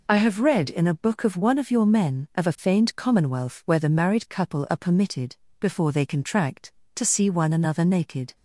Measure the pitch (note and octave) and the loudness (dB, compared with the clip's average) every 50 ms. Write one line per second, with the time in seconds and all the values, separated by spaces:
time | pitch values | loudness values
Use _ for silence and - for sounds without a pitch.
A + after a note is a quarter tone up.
0 | _ - G#3 G#3 G#3+ A#3 F#3 G#3 A#3+ D#4 C#4+ G3+ C#3+ - - - E3+ F3 E3+ - | _ 2 2 4 4 2 0 2 2 2 2 2 0 -2 -2 0 0 0 0 0
1 | - A3 A3 - - A3 F#3 F3 F#3+ A#3 C4+ C#4+ C4 - B3 A#3 G#3+ G#3 G#3+ A3+ | -2 -4 -2 0 -2 -2 -2 0 0 0 0 0 -2 0 0 2 4 4 4 2
2 | F#3 C#3+ C3 C3 C#3 - _ - E3+ F3 D#3 - - F#3 F#3 G#3 A3+ A3+ - - | 2 0 -2 -6 -8 -6 _ -2 -2 -2 -2 0 0 2 2 2 2 0 -2 -4
3 | - B3+ A#3+ G3+ D3+ C3+ B2+ B2+ B2+ B2 - - _ - E3 D#3+ D#3 D3+ D#3 D#3+ | -2 2 2 2 2 2 -2 -4 -4 -6 -8 -10 _ 0 0 2 2 2 2 2
4 | E3+ F#3 G#3 A#3 - _ - - F3+ - - D3 C#3+ - F3 - - F3+ F3 F#3 | 2 2 0 -2 -4 _ -4 -4 -4 -2 -2 -6 -4 -4 -6 -4 -2 0 2 2
5 | G3+ - - C3+ B2+ B2+ - _ - - - _ - F#3 - - E3+ D3 C#3+ D3 | 0 -2 -2 -8 -8 -8 -10 _ -20 -20 -10 _ -4 -4 -2 0 -2 0 2 0
6 | C#3+ - - C#3+ C3+ - - G#3+ E3 C3 - - - - _ - - _ _ - | -2 0 -2 -4 -4 -2 -2 -2 -2 -2 -4 -10 -20 -20 _ -20 -20 _ _ -6
7 | A#3+ - - - G3+ G3+ F3+ E3+ D#3+ D#3 D#3+ D#3+ E3+ D#3 D3+ - E3 F3+ F#3 F3+ | -4 -2 0 0 0 0 2 0 0 2 2 0 0 0 0 2 2 2 2 0
8 | D#3+ - - C3+ B2+ - - _ | -2 -4 -6 -8 -8 -8 -12 _